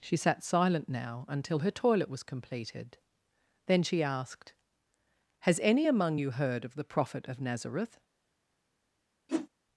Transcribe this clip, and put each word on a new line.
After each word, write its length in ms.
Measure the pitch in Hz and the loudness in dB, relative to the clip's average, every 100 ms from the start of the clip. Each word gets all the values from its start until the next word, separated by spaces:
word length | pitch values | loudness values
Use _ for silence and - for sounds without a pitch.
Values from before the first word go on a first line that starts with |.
She 160 | - 165 | -2 2
sat 260 | 180 - | 2 0
silent 460 | - 175 180 165 - | 0 2 4 2 -2
now 360 | 127 120 120 127 | -6 -6 -8 -6
until 300 | 143 - 156 | -6 -2 0
her 120 | 180 | 0
toilet 380 | - 247 214 151 | 2 2 2 0
was 140 | 131 | -6
completed. 760 | - 131 - 123 110 - 120 - _ _ _ _ _ _ - | -8 -10 -8 -8 -8 -10 -14 -18 _ _ _ _ _ _ 2
Then 160 | 185 | 4
she 200 | 170 175 | 4 0
asked: 520 | 147 131 127 - - _ _ _ _ _ _ _ _ _ | 0 -2 -6 -12 -20 _ _ _ _ _ _ _ _ _
"Has 200 | - 170 | 2 4
any 280 | 208 247 320 | 4 4 4
among 340 | 240 170 151 | 2 2 0
you 100 | 139 | -2
heard 360 | 120 135 123 | 0 -2 -2
of 100 | 113 | -6
the 80 | 143 | -10
Prophet 440 | 143 - 131 131 - | -2 -2 -2 -4 -10
of 140 | 123 | -6
Nazareth?" 580 | 131 120 123 135 233 _ _ _ _ _ _ _ _ _ _ _ _ _ _ 320 - _ _ | -4 -4 -4 -6 -6 _ _ _ _ _ _ _ _ _ _ _ _ _ _ -6 -6 _ _